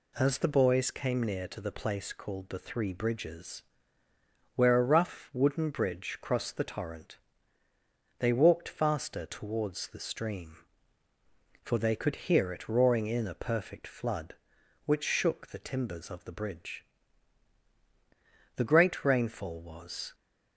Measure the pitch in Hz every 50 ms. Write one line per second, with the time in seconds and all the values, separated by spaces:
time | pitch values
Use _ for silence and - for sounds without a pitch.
0 | _ _ _ - 127 139 127 - - 156 135 139 131 127 127 131 127 - - -
1 | - 131 127 127 117 110 98 92 92 - - - 101 104 - - - 113 104 101
2 | - - - - - - 98 95 95 - - 92 - - - 120 110 98 90 92
3 | 107 113 117 113 - 82 80 82 87 - - - _ _ _ _ _ _ _ _
4 | _ _ _ _ _ _ _ _ _ _ _ - 123 123 123 123 123 127 147 165
5 | 175 - - - - - - 123 131 143 - 165 160 156 139 - 110 95 87 87
6 | - - - - - - 123 117 - - - - 143 - - - 92 82 82 80
7 | 80 - - _ _ _ _ _ _ _ _ _ _ _ _ _ _ _ _ _
8 | _ _ _ _ 123 120 120 123 143 175 - 170 - - - - 156 151 151 143
9 | - - - 98 82 - - - 110 104 110 113 107 98 90 - - - - -
10 | - - - - 113 110 104 92 82 80 82 - _ _ _ _ _ _ _ _
11 | _ _ _ _ _ _ _ _ _ _ _ _ _ - 117 107 107 113 113 -
12 | - 156 - - - - 180 135 98 90 90 - - - 110 120 127 127 120 113
13 | 107 107 117 120 113 95 85 _ - - 117 110 - - - - - - - -
14 | - 120 104 85 80 - - _ _ _ _ _ _ _ _ _ _ - 151 147
15 | - - - - - 170 - _ - - - 95 _ - - 131 127 104 90 82
16 | - - 92 85 _ - 87 - 107 104 87 82 _ - - - _ _ _ _
17 | _ _ _ _ _ _ _ _ _ _ _ _ _ _ _ _ _ _ _ _
18 | _ _ _ _ _ _ _ _ _ _ _ - 120 110 147 165 180 180 - -
19 | - 143 131 123 120 110 - - 101 90 82 82 82 85 80 82 82 - - -
20 | - - - _ _ _ _ _ _ _ _